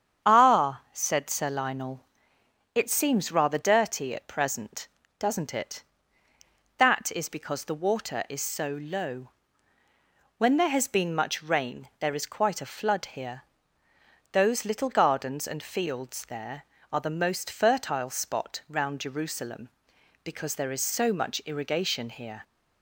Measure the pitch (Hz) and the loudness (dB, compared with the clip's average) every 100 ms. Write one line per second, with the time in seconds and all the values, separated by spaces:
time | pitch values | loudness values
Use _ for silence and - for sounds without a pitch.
0 | _ _ 208 226 254 214 139 135 _ - | _ _ 8 10 10 8 4 -2 _ -8
1 | - 151 143 - 147 139 135 135 131 127 | 0 0 0 -4 -2 -2 -4 -4 -6 -8
2 | _ _ _ _ _ _ _ - 226 - | _ _ _ _ _ _ _ -2 0 0
3 | 294 233 - 165 147 151 196 220 220 - | 2 2 2 2 2 2 4 4 4 -2
4 | 135 - - - 139 - - - - _ | -6 -8 -8 -2 -2 -2 -8 -12 -16 _
5 | _ _ 208 202 147 117 - - _ _ | _ _ -2 -2 -4 -6 -8 -12 _ _
6 | _ _ _ _ _ _ _ - 262 - | _ _ _ _ _ _ _ 4 4 4
7 | - - 160 156 - 143 - 156 185 220 | -2 -6 -6 -8 -6 -6 -4 -2 0 -2
8 | - 123 - 139 - - 147 147 147 190 | -4 -6 -6 -6 -6 -4 -6 -6 -6 -6
9 | 160 127 131 _ _ _ _ _ _ _ | -6 -8 -12 _ _ _ _ _ _ _
10 | _ _ _ _ 233 285 339 269 - 196 | _ _ _ _ 4 6 4 2 2 0
11 | 175 160 156 - 156 156 123 139 135 _ | 0 0 -2 -4 -2 -2 -2 -10 -18 _
12 | 151 147 - - 214 175 135 - 214 196 | -4 -2 -8 0 0 0 -10 -4 0 0
13 | - - 127 127 _ _ _ _ _ _ | -2 -10 -10 -12 _ _ _ _ _ _
14 | _ _ _ 190 202 240 208 214 269 - | _ _ _ 2 4 2 -2 -2 0 6
15 | 160 135 131 143 - 156 - 202 175 127 | 6 4 -2 -6 -6 -8 -6 -4 -2 -4
16 | 127 - - 117 113 143 _ _ _ 147 | -8 -12 -10 -10 -8 -12 _ _ _ -2
17 | 156 160 175 185 - - 214 254 - 139 | -2 0 0 0 -8 4 4 4 0 -4
18 | 127 - - 123 - - _ 151 143 139 | -4 -6 -4 -4 -4 -10 _ -4 -2 -4
19 | 139 139 156 - 120 113 120 _ _ _ | -6 -6 -6 -6 -8 -10 -16 _ _ _
20 | _ _ - - 156 - 135 135 - - | _ _ -12 -8 -8 -4 -4 -2 -2 0
21 | 233 185 - - - 147 139 156 190 - | 0 2 -2 -4 -6 -6 -2 -2 0 -4
22 | 117 - 117 107 - _ _ _ | -6 -10 -12 -12 -16 _ _ _